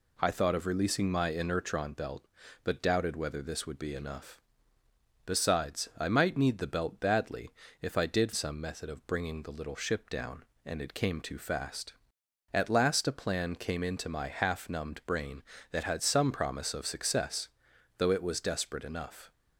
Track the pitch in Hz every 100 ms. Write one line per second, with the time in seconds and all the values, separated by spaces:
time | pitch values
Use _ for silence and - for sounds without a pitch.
0 | _ - 90 - 92 87 90 92 98 -
1 | 95 87 85 80 85 90 - 80 73 71
2 | 71 65 _ _ - - - 85 90 90
3 | 85 73 76 73 71 78 - 71 76 69
4 | 69 69 - - _ _ _ _ _ _
5 | _ _ - 92 - 87 73 - - -
6 | 85 120 180 - 135 107 87 85 82 -
7 | 98 107 - - - - - - 92 -
8 | 85 110 110 - 76 73 78 - 78 73
9 | - 87 85 78 76 78 76 - - 110
10 | - - - 67 - _ - 82 69 -
11 | 98 80 - 67 - 78 73 - - -
12 | _ _ _ _ _ - 95 117 131 151
13 | - 139 - 92 87 87 - 87 90 92
14 | 90 78 69 - 95 87 - 85 76 76
15 | - 85 69 69 - - - 82 80 80
16 | - 143 143 - 71 67 - 76 - -
17 | - 127 71 - - _ _ - _ -
18 | 90 92 87 78 - 80 - 71 73 82
19 | 71 - - _ _